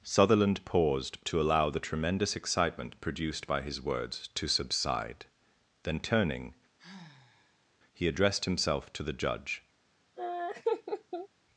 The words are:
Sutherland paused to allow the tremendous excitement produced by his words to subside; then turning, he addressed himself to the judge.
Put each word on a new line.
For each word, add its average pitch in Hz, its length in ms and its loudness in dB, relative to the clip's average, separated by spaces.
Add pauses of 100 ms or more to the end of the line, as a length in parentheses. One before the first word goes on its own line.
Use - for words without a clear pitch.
Sutherland 101 600 6
paused 71 600 2
to 85 140 0
allow 78 300 4
the 73 100 -2
tremendous 90 560 -2
excitement - 640 -2
produced 78 440 -4
by 71 160 -2
his 69 180 -6
words 62 540 -6
to - 140 -4
subside; 62 800 -2 (560)
then 78 160 -2
turning, 69 560 0 (1400)
he 85 160 2
addressed 98 340 2
himself 82 480 -2
to - 120 -10
the 73 100 -4
judge. 65 500 -4 (1900)